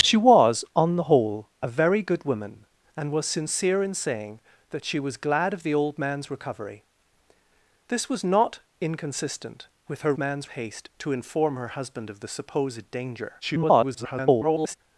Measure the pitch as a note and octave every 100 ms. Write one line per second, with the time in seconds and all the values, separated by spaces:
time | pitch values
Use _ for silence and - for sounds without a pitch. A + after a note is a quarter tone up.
0 | - A3 A#3+ A3 A#2 A#2 - - E3 F3
1 | E3 C#3+ G#2+ G#2 - _ C3 A#2+ E3 G#3
2 | F#3 E3+ C#3+ A2 G#2 G#2+ _ _ _ -
3 | D3 D3+ D3+ E3+ D#3 - F#3 F#3+ G3 F#3+
4 | D#3 A2+ G#2 G#2+ _ _ _ D3+ - D#3
5 | C#3 B2 D3 D3 F#3 F#3+ D#3+ D3 D3 C#3+
6 | C#3 C#3+ C#3 C3+ C#3 A#2 G2+ G#2 _ _
7 | _ _ _ _ _ _ _ _ _ A#3
8 | - B3 F3+ G3 A#3 - _ _ D#3+ D#3+
9 | D3+ - D3 - A#2 A2+ - _ - C#3+
10 | D#3 C3+ C#3 C#3 - - A2+ - - _
11 | D#3 C3 - D#3+ D#3 B2+ A#2+ C#3 B2+ -
12 | G#2+ G2+ A2 - - D3+ C#3 A2+ G2+ B2+
13 | B2+ A2 A2 - - E3 D#3+ C#3 C3 A#2
14 | A#2 C3 C3+ B2 D3+ D#3+ D3+ - _